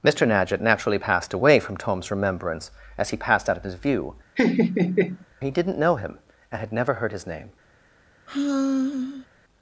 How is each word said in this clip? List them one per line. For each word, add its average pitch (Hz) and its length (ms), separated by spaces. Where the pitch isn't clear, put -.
Mister 143 220
Nadgett 98 360
naturally 107 360
passed 98 380
away 123 260
from 95 160
Tom's 90 340
remembrance 92 600
as - 120
he 113 80
passed - 320
out 87 80
of - 60
his 95 100
view; 90 420
he 139 120
didn't 175 260
know 160 200
him, - 200
and 113 80
had 110 140
never 120 220
heard 110 180
his 98 140
name. 92 240